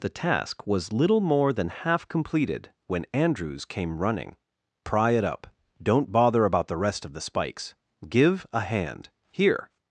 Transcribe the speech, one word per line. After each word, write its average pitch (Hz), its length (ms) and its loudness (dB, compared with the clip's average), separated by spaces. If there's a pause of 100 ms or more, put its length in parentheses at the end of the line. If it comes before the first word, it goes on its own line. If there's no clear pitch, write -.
The 101 80 -4
task - 580 -4
was 98 260 -2
little 180 280 2
more 143 320 2
than 95 160 -2
half 170 380 -2
completed 147 640 -2 (180)
when 87 260 -2
Andrews 98 520 -2
came 82 320 -4
running. 87 380 -2 (480)
"Pry 110 280 2
it 117 120 4
up 82 240 -4 (340)
don't 110 300 2
bother 117 340 6
about 87 220 2
the 85 100 -4
rest 101 280 -2
of 69 80 -12
the 78 80 -10
spikes. - 520 -6 (340)
Give 156 460 4
a 117 60 0
hand, 90 500 -4 (220)
here." - 400 0 (180)